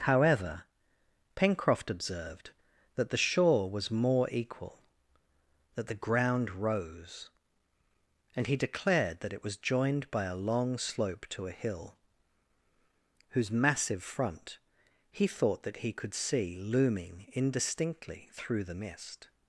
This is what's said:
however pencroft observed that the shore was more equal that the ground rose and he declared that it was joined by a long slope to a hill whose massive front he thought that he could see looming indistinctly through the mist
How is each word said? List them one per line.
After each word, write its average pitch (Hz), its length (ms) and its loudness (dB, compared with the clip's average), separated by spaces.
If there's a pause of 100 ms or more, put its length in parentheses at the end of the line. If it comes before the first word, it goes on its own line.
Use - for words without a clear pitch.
however 127 600 4 (720)
pencroft 185 540 2
observed 87 600 -8 (440)
that 120 140 0
the - 80 0
shore 139 520 4
was 98 220 -4
more 123 400 4
equal - 480 -6 (960)
that 117 120 -4
the 117 80 -4
ground 123 560 2
rose 90 800 -4 (1040)
and 123 120 0
he 139 80 2
declared 131 680 0
that 101 120 -6
it - 100 -10
was 104 140 -6
joined 135 540 0
by 104 140 0
a 92 100 -4
long 120 420 0
slope - 520 -4
to 92 180 -6
a 90 40 -6
hill 92 460 -8 (1300)
whose 110 220 0
massive 117 520 2
front - 560 -4 (520)
he 202 160 2
thought - 380 0
that 101 140 -8
he 113 140 -4
could - 220 -8
see 92 420 -2
looming 98 760 0
indistinctly 131 1000 -2
through 107 320 -2
the 90 100 -8
mist - 560 -12 (180)